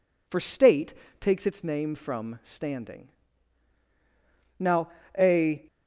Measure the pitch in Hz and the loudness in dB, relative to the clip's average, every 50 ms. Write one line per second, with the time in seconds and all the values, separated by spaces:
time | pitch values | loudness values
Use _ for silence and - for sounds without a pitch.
0 | _ _ _ _ _ _ - 175 - - - - 269 247 165 139 160 - - - | _ _ _ _ _ _ -4 -4 -2 -4 2 6 6 6 6 6 -2 -8 -12 -20
1 | - - _ _ - 202 196 190 - 202 - - - 165 147 147 151 151 151 147 | -20 -20 _ _ -2 -2 -2 0 -2 -6 -6 -6 -8 -6 -6 -4 -4 -6 -8 -8
2 | - - 127 113 110 113 113 117 _ - - - 160 147 139 127 110 - - - | -8 -8 -8 -6 -6 -10 -12 -14 _ -18 -14 -10 -8 -8 -8 -8 -10 -12 -16 -18
3 | - _ _ _ _ _ _ _ _ _ _ _ _ _ _ _ _ _ _ _ | -20 _ _ _ _ _ _ _ _ _ _ _ _ _ _ _ _ _ _ _
4 | _ _ _ _ _ _ _ _ _ _ _ _ 185 180 175 165 165 - - - | _ _ _ _ _ _ _ _ _ _ _ _ -2 0 0 0 -2 -4 -14 -20
5 | - - - - 190 185 175 170 160 156 151 147 - - _ _ _ | -20 -12 0 2 4 4 6 4 2 2 -2 -4 -10 -20 _ _ _